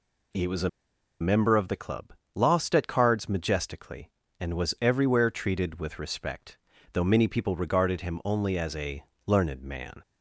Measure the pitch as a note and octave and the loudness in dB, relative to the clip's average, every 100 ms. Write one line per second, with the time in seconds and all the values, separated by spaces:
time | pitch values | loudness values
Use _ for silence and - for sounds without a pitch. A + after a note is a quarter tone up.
0 | _ _ _ G2+ F2+ F#2 F2+ _ _ _ | _ _ _ -4 -2 -2 -4 _ _ _
1 | _ _ E2+ G#2 A2 A2 F#2 G2 - B1 | _ _ 2 4 4 2 2 -6 -6 -10
2 | - - _ - B2+ E3+ - E3 - - | -12 -20 _ 0 2 2 2 0 2 2
3 | A#2+ A2+ - G2 - F#2+ - - - B1+ | 4 2 -2 -4 0 -2 -2 -12 -12 -14
4 | - _ _ _ F2 E2+ E2+ - A#2+ B2+ | -14 _ _ _ -4 -2 -2 0 0 2
5 | C3+ B2 A#2 - G2+ F#2 F2 E2 D#2 - | 2 2 2 0 -2 -2 -2 -4 -8 -8
6 | D2+ - D2+ C2+ - - _ _ _ F#2 | -10 -8 -8 -10 -16 -20 _ _ _ 0
7 | F2+ A2 A2+ A#2+ G#2 F2 E2+ F#2+ F#2 F2+ | 4 4 4 0 -2 -4 0 2 2 0
8 | F2 E2 G2+ G#2+ G2+ F2+ D#2+ D2+ D2 C#2 | -4 -6 -2 -2 0 -2 -4 -6 -6 -8
9 | _ _ - G2+ E2 C2 C2 C2+ B1+ - | _ _ 2 2 2 -4 -10 -10 -12 -16
10 | _ _ | _ _